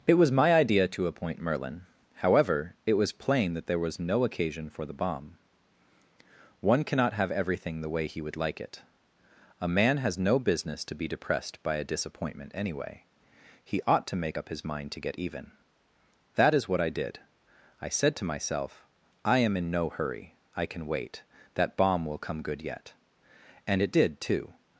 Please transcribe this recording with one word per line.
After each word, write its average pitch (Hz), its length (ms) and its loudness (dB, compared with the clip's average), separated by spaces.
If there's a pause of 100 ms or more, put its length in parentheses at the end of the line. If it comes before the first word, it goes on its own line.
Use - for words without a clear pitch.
It 170 80 8
was 165 160 6
my 135 220 6
idea 104 340 6
to 92 200 -2
appoint 85 340 -4
Merlin. 78 440 -4 (300)
However, 92 600 2 (120)
it 110 80 4
was 101 180 0
plain 117 400 0
that 82 140 -6
there 87 120 0
was 82 200 -4
no 92 240 0
occasion 80 460 -4
for - 160 -8
the 71 100 -12
bomb. 76 420 -6 (1200)
One 120 240 4
cannot 123 300 0
have 98 180 0
everything 85 500 -2
the 78 80 -4
way 80 180 -2
he 78 160 -8
would 76 140 -6
like 80 240 -4
it. - 220 -12 (760)
A 90 80 -2
man 110 300 2
has 107 200 -2
no 101 220 4
business 82 460 -2
to 78 100 -8
be 80 120 -4
depressed - 540 -6
by 78 140 -2
a 76 80 -4
disappointment, - 720 -8
anyway; 87 520 -6 (560)
he - 240 -4
ought 139 220 2
to - 80 -4
make 80 220 -2
up - 140 -8
his 78 140 -8
mind 73 280 -6
to - 80 -10
get 71 180 -6
even. 78 340 -8 (840)
That 139 180 6
is 143 160 2
what 90 120 2
I 82 100 0
did. 71 280 -6 (640)
I 73 80 -8
said - 280 0
to - 80 -6
myself, 73 600 -4 (400)
I 120 140 4
am 107 180 2
in 85 140 -2
no 85 180 0
hurry, 64 480 -6 (180)
I 85 120 -2
can 78 200 -10
wait; 73 360 -6 (320)
that - 220 0
bomb 92 280 4
will 76 140 -4
come 80 240 -8
good 76 180 -6
yet. 73 320 -10 (720)
And 95 160 2
it 98 140 0
did, 107 260 4
too. - 360 -4 (240)